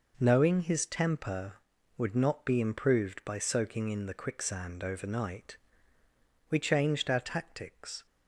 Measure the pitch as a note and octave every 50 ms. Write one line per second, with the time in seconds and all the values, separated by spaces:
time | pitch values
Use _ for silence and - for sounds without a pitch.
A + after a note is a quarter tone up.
0 | _ _ _ - B2+ A#2+ B2 B2+ D3 E3+ F3+ F#3 E3+ E3+ E3+ D3+ - - - -
1 | E3 E3 D#3+ - - G#2 F#2+ F#2+ F#2 G2 - - _ _ _ _ _ _ _ -
2 | A#2+ G#2 G2 B2+ C3 C#3+ D3+ - _ - B2+ B2 A2+ A2 G#2+ - - C3+ B2+ A#2
3 | G#2 F#2+ F#2 - _ - G#2 G#2 - - - A#2+ A2 - - A2+ A2 A2 G#2+ G#2
4 | G2+ F#2+ F#2 - - C3+ - - - - G#2 F#2 F2+ F2+ F2 F2+ F#2+ F#2 F#2+ F#2
5 | - G2 G#2+ A#2 A#2 F#2 F2+ A2 _ - - _ _ _ _ _ _ _ _ _
6 | _ _ _ _ _ _ _ _ _ _ D#3+ D3+ - - D#3 D3 C#3+ D3+ D3+ C#3
7 | - - C3 B2 - - - E3 - - - - G2+ - _ _ - - - -
8 | - _ _ _ _